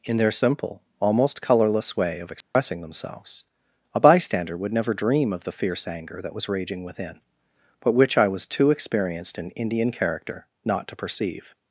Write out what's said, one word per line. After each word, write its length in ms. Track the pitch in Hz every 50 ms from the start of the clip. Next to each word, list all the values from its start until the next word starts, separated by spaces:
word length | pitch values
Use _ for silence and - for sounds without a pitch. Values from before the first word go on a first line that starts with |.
| -
In 140 | - 117
their 140 | 113 110 110
simple, 500 | 107 - 127 123 147 - - - - - _ _ _ _
almost 440 | 104 104 107 117 131 143 - - -
colorless 520 | - 127 113 110 107 107 110 110 - -
way 240 | - 92 87 82 82
of 100 | 87 -
expressing 500 | - - - _ - 131 127 - 90 87
themselves, 640 | 82 80 78 - - - - - - - - - - _ _ _ _ _ _ _ _ _ _
a 60 | 113
bystander 580 | 127 147 170 185 - - - 90 85 85 82
would 160 | 85 98 104 113
never 220 | 113 110 117 107
dream 360 | - 104 110 135 151 143 107
of 120 | 95 - -
the 80 | 92
fierce 360 | - - - 95 87 - -
anger 360 | - 85 82 82 80 - 87 87
that 100 | 82 80
was 160 | 107 - -
raging 340 | 101 95 92 - 98 92 90
within, 360 | 87 - - 95 85 - - _ _ _ _ _ _ _ _ _ _ _ _
but 120 | - 123 113
which 240 | 123 135 127 -
I 100 | 131 107
was 200 | 98 98 92 -
too 240 | _ - - 143 143
experienced 640 | 151 - - - - 107 95 90 85 85 87 - -
in 140 | - 85 85
Indian 400 | - - 117 107 113 113 113 123
character 560 | - - 101 85 80 80 _ - - 90 _ _ _ _ _
not 220 | 110 101 95 -
to 80 | - 107
perceive. 580 | - 101 90 - - 110 92 82 90 - - _ _ _ _